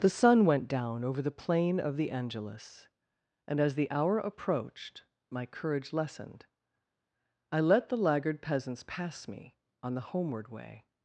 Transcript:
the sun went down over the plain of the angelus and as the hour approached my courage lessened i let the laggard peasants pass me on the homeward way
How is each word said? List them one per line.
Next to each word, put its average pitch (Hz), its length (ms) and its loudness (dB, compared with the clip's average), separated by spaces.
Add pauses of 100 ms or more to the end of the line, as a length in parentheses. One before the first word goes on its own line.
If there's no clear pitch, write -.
the 190 80 6
sun 240 360 8
went 147 220 4
down 120 360 -2
over 131 180 -2
the 135 160 -2
plain 175 420 0
of 147 160 -2
the 151 140 0
angelus 110 800 -8 (600)
and 147 120 0
as 147 160 2
the 143 160 0
hour 160 260 2
approached - 880 -4 (260)
my 123 160 -4
courage 143 480 -4
lessened 156 540 -6 (1040)
i 156 80 0
let 185 300 4
the 247 80 -2
laggard 156 440 2
peasants 131 460 -4
pass - 400 -8
me - 300 -14 (260)
on 123 140 -4
the 120 160 -8
homeward 135 340 -2
way 110 380 -14 (200)